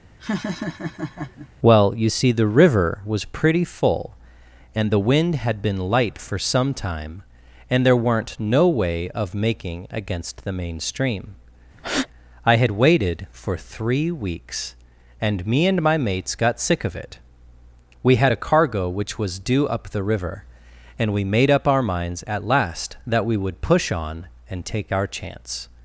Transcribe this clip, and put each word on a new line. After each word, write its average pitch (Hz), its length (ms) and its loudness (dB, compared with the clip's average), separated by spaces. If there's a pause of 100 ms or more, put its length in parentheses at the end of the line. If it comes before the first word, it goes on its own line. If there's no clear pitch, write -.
(1600)
"Well, 107 340 6
you 110 140 0
see, 127 220 2
the 110 160 2
river 107 580 4
was 107 180 -2
pretty 160 400 0
full, - 520 -2 (580)
and 107 160 0
the 104 80 2
wind 147 380 2
had 110 260 -2
been 101 160 0
light 101 400 0
for - 200 -8
some 131 360 0
time, 80 480 -8 (480)
and 127 160 2
there 127 100 8
weren't 117 440 0
no 123 280 4
way 90 420 0
of 98 240 -4
making 101 580 -4
against 98 520 -8
the 101 80 -6
main 85 280 -6
stream; 104 560 -6 (1080)
I 117 100 6
had 117 160 2
waited 104 600 2
for - 240 -4
three 131 560 -4
weeks, - 640 -8 (440)
and 104 260 0
me 131 200 2
and 190 160 2
my 156 160 2
mates 98 380 -2
got 117 240 0
sick - 240 0
of 90 100 -4
it. - 240 -14 (840)
We 127 120 6
had 127 160 4
a 113 60 2
cargo 110 540 2
which 101 280 -6
was 95 220 -4
due 127 280 0
up 113 220 -6
the 101 140 -4
river, 95 400 -2 (560)
and 107 140 0
we 101 100 0
made 113 260 4
up 143 160 4
our 135 160 4
minds 87 460 -2
at 104 180 -4
last 110 520 -2 (100)
that 113 180 0
we 113 120 0
would 95 240 -4
push - 300 2
on 82 340 -6 (240)
and 90 160 -8
take - 260 -6
our 98 160 0
chance. - 640 -12 (140)